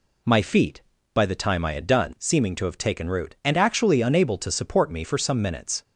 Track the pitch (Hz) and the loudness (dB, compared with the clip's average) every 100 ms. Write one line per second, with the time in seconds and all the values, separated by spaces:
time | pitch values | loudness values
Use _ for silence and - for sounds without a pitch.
0 | _ _ - 113 98 214 151 - _ _ | _ _ 2 2 4 2 2 -4 _ _
1 | _ - 95 92 104 90 82 73 85 127 | _ 0 0 0 -2 0 -2 -4 0 0
2 | 78 - - 160 104 92 90 - 110 92 | 0 -6 -2 0 0 -2 -4 -2 -4 -4
3 | 82 92 78 - 139 156 220 - 220 139 | -4 -4 -6 -6 -2 2 0 2 2 2
4 | 117 160 160 98 - - 98 196 110 82 | 4 2 2 -2 -4 -6 0 0 0 -2
5 | 80 139 - 127 98 69 - - _ | -4 -4 -2 0 -2 -4 -8 -10 _